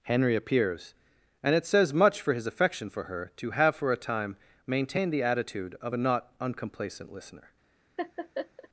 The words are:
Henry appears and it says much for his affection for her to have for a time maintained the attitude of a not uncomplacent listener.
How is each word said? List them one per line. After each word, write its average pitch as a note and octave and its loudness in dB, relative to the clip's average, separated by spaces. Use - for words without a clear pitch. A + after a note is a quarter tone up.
Henry B2 2
appears G#2 0
and C#3+ 4
it E3 2
says F#3+ 4
much G3 4
for C#3+ 0
his A#2 -2
affection A#2 0
for F#2+ -8
her F2+ -8
to A#2 -6
have D3 4
for C3+ -2
a A#2 2
time G#2+ -4
maintained C3+ -2
the C3+ 0
attitude A2+ -2
of A#2+ -4
a A#2+ -2
not B2 0
uncomplacent A2 -8
listener. - -16